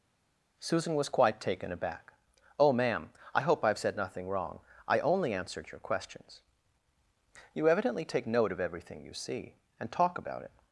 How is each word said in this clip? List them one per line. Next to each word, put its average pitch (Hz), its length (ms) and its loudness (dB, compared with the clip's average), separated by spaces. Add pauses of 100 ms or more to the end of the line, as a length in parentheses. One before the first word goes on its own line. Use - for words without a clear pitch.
(600)
Susan 165 360 0
was 143 120 2
quite 110 320 4
taken 92 320 -4
aback. 87 420 -8 (440)
"Oh, 143 140 6
ma'am, 117 380 0 (220)
I 120 100 2
hope 151 220 2
I've 104 140 4
said 104 180 -2
nothing 95 320 -6
wrong. 95 300 -4 (300)
I 110 100 4
only 165 340 0
answered 90 380 -8
your - 80 -16
questions." - 640 -8 (1120)
"You 156 140 4
evidently 202 360 4
take 135 220 -2
note 113 240 4
of 90 100 -4
everything 82 440 -6
you - 100 -14
see, - 400 -8 (240)
and 113 140 -8
talk 175 260 2
about 64 240 -8
it." - 80 -14 (220)